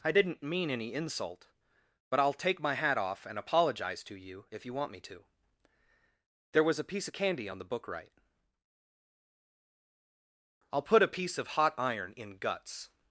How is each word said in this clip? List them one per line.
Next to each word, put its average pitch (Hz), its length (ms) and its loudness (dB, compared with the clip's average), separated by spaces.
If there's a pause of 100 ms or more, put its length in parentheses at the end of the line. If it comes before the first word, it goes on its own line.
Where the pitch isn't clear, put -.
"I 165 80 2
didn't 185 300 4
mean 165 280 -2
any 117 240 -2
insult, 120 560 -6 (600)
but 131 100 4
I'll 139 140 4
take - 260 0
my 147 140 0
hat 135 240 2
off 98 280 -2
and 107 120 -8
apologize 107 680 2
to 104 100 -12
you 95 360 -12
if 107 140 -10
you 123 80 -8
want 139 180 -4
me 92 100 -14
to. - 240 -16 (1300)
There 156 100 6
was 151 160 2
a 147 40 -6
piece 185 240 -6
of 151 60 -8
candy 165 380 -2
on 95 120 -8
the 95 60 -10
book 117 240 -6
right" 85 240 -8 (2500)
"I'll 143 100 0
put 214 200 8
a 175 60 6
piece - 300 -4
of 143 100 -6
hot 156 280 4
iron 110 380 -2
in 101 240 -12
guts!" - 520 -6 (200)